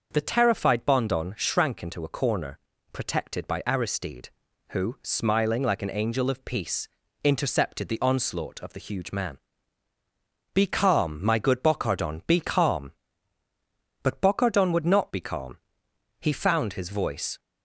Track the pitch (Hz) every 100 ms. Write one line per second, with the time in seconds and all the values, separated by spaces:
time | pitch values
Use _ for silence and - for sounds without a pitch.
0 | _ 151 - - 240 226 143 120 - 135
1 | 110 87 85 98 - - 156 113 87 90
2 | 80 - 127 101 71 69 _ _ _ -
3 | - 160 - - - 85 - 131 117 -
4 | 80 62 - _ _ _ _ 95 95 -
5 | - - 110 110 110 117 131 98 101 104
6 | 110 120 127 135 - 120 85 - - _
7 | _ _ 143 139 139 - 135 - 92 -
8 | 127 131 - 87 76 - 90 98 - 98
9 | 90 98 92 69 _ _ _ _ _ _
10 | _ _ _ _ _ - 202 - 196 147
11 | 85 76 101 113 135 127 165 151 117 95
12 | 80 80 - 170 - - 160 80 69 _
13 | _ _ _ _ _ _ _ _ _ _
14 | 131 - 190 202 240 202 185 170 156 196
15 | - 92 - 78 65 - _ _ _ _
16 | _ _ 156 147 196 170 113 - 87 101
17 | 87 73 - - _ _